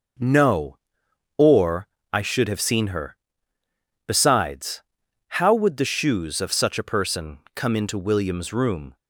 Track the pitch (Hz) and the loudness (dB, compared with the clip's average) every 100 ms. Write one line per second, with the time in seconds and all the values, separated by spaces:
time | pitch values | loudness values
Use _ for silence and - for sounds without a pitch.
0 | _ _ 123 143 139 90 71 _ _ _ | _ _ 2 4 4 2 -4 _ _ _
1 | _ _ _ - 151 123 85 85 98 _ | _ _ _ 4 6 8 4 -2 -6 _
2 | _ 104 101 - 110 101 - 113 104 87 | _ -4 -2 -2 -2 -2 -2 0 -2 -6
3 | 69 _ _ _ _ _ _ _ _ _ | -10 _ _ _ _ _ _ _ _ _
4 | - 107 151 123 78 69 - - _ _ | -4 2 4 4 0 -8 -12 -12 _ _
5 | _ _ _ - 180 226 208 135 135 - | _ _ _ 0 2 4 2 0 -4 -2
6 | 156 104 80 - 92 - 113 - - 107 | -2 -2 -4 -6 -4 -2 -2 -4 -4 -4
7 | 92 95 78 73 _ - 123 110 104 104 | -2 -6 -10 -16 _ -6 -2 -2 -2 -6
8 | 92 104 95 87 85 110 127 85 69 _ | -2 -2 0 -6 -6 -4 -2 -4 -10 _